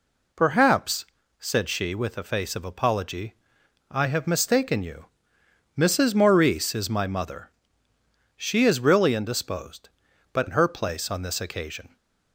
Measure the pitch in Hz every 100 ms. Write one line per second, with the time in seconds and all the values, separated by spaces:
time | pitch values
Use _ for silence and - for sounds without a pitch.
0 | _ _ _ - 160 165 269 120 - -
1 | - _ _ _ - 120 92 - 90 98
2 | 117 - 95 107 90 - 90 - 123 107
3 | 90 87 110 _ _ _ _ _ _ 131
4 | 139 156 160 170 - 247 262 117 87 73
5 | - _ _ _ _ _ _ - 175 -
6 | 269 208 208 185 156 80 - 113 98 104
7 | 98 95 85 - - _ _ _ _ _
8 | _ _ _ _ - 214 247 135 131 196
9 | 175 110 107 120 - 87 - - _ _
10 | _ _ _ - 127 101 170 - 95 80
11 | - 92 90 - 92 - 78 - - _
12 | _ _ _